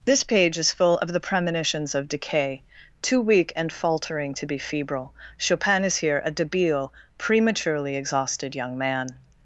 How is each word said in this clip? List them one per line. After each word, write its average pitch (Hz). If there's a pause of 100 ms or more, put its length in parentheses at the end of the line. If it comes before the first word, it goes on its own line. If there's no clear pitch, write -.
This 269
page 175
is 160
full 175
of 175
the 175
premonitions 165
of 139
decay. 139 (400)
Too 254
weak 214
and 165
faltering 156
to 143
be 143
febrile, 139 (240)
Chopin 190
is 185
here 147
a 156
debile, 160 (280)
prematurely 175
exhausted 135
young 127
man. 131 (360)